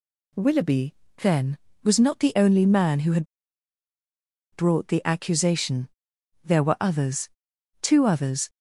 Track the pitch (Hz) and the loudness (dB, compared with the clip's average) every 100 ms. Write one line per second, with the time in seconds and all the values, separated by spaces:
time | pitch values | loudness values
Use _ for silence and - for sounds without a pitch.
0 | _ _ _ - 233 311 170 135 135 _ | _ _ _ -4 -2 0 -2 -2 -4 _
1 | - _ 208 151 131 143 _ _ 214 208 | -20 _ -2 0 -2 -8 _ _ -2 2
2 | 247 - 285 202 202 190 190 202 170 147 | 2 2 -2 2 4 4 4 2 2 0
3 | 160 170 160 _ _ _ _ _ _ _ | 0 -2 -4 _ _ _ _ _ _ _
4 | _ _ _ _ _ - 170 165 - 165 | _ _ _ _ _ -2 0 0 -2 -4
5 | 165 165 - 160 175 170 - 127 131 _ | -2 -4 -4 -2 0 -2 -4 -6 -6 _
6 | _ _ _ _ 160 165 147 - 196 151 | _ _ _ _ -2 0 0 0 -2 -2
7 | 135 135 - _ _ _ _ _ - 294 | -4 -6 -12 _ _ _ _ _ 0 2
8 | 254 156 139 135 - _ | 2 0 -2 -6 -8 _